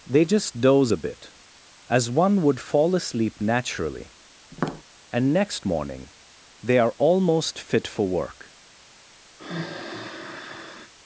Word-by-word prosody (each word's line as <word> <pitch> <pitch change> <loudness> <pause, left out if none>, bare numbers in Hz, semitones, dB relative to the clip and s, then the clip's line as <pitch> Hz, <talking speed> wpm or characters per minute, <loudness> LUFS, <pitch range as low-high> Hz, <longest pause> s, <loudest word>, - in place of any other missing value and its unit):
They 145 +6 +4
just 195 - 0
doze 130 -1 +5
a - - +2
bit, - - -10 0.6
as 120 0 +2
one 190 +7 +3
would 145 -4 +2
fall 160 +7 +2
asleep 115 -12 -3
naturally, 120 +4 -3 1.0
and 130 +3 +1
next 200 - -1
morning 70 -8 -5 0.5
they 125 0 +3
are 115 0 +3
almost 160 -1 +2
fit 115 - -1
for 105 -4 -2
work. 90 - -6
130 Hz, 110 wpm, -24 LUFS, 115-165 Hz, 1.0 s, doze